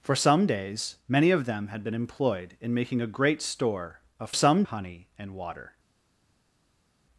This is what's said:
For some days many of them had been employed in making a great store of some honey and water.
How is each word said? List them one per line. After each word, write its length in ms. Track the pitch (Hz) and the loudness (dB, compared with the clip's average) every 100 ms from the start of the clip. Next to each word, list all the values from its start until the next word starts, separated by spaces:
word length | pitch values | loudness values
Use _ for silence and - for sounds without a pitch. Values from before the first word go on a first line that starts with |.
For 140 | - | 0
some 320 | 135 151 156 202 | 2 6 6 4
days 480 | 104 95 107 - - - | 0 -4 -8 -10 -12 0
many 220 | 135 165 | 4 4
of 160 | 185 | 4
them 220 | 123 104 104 | 0 -4 -6
had 160 | 107 | -8
been 100 | 104 | -6
employed 640 | 113 120 - 131 95 90 - | -4 -6 0 0 0 -8 -10
in 140 | 117 | -4
making 280 | 120 123 127 | -2 -2 -2
a 60 | 117 | -4
great 340 | 104 139 151 | 0 2 2
store 580 | - - 123 98 85 - _ _ | -6 -2 -2 -2 -8 -14 _ _
of 120 | 113 | -8
some 320 | - 143 170 | 2 4 4
honey 460 | 208 107 90 87 90 - | 0 -4 -10 -14 -20 -14
and 160 | 101 | -14
water. 400 | 95 87 73 - _ _ _ _ _ _ _ _ _ _ _ _ _ _ | -10 -10 -10 -16 _ _ _ _ _ _ _ _ _ _ _ _ _ _